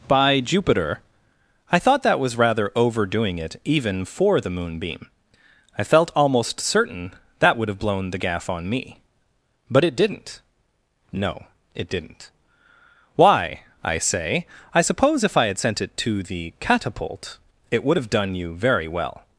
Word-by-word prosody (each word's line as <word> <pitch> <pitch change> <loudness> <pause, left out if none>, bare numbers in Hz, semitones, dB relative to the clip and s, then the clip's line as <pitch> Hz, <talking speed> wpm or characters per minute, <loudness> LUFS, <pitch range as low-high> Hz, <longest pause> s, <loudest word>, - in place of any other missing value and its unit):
By 135 0 +5
Jupiter! 180 - 0 0.7
I 175 - +6
thought 260 +8 +3
that - - +3
was 130 -3 -2
rather 115 -3 +2
overdoing 110 -4 0
it 80 0 -10
even 110 -11 -1
for 190 - +1
the 100 - -6
"Moonbeam", 85 -2 -8 0.7
I 105 - -1
felt 160 +8 +4
almost 135 -6 +2
certain 95 - 0 0.3
that - - +6
would 110 -1 -3
have 100 -2 -7
blown 100 -4 -3
the 95 - -5
gaff 90 -1 -4
on 90 +1 -6
me; 130 +2 -5 0.7
but 135 +5 +5
it 170 - 0
didn't, 220 - -2 0.7
no, - - -5 0.3
it - - -8
didn't. - - -9 0.9
Why, - - +5 0.2
I - - -1
say, 170 +1 0 0.3
I 170 - +6
suppose 270 - +2
if 205 -5 0
I - - +5
had 95 -1 -4
sent 110 -3 -1
it 100 - -8
to 105 -5 -2
the" 85 -2 -9
Catapult" - - -2 0.3
it 115 +1 0
would 160 +6 +3
have 125 - -6
done 105 -4 -1
you 85 -2 -7
very 80 -1 +1
well. 85 +1 -7
115 Hz, 160 wpm, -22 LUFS, 95-145 Hz, 0.9 s, I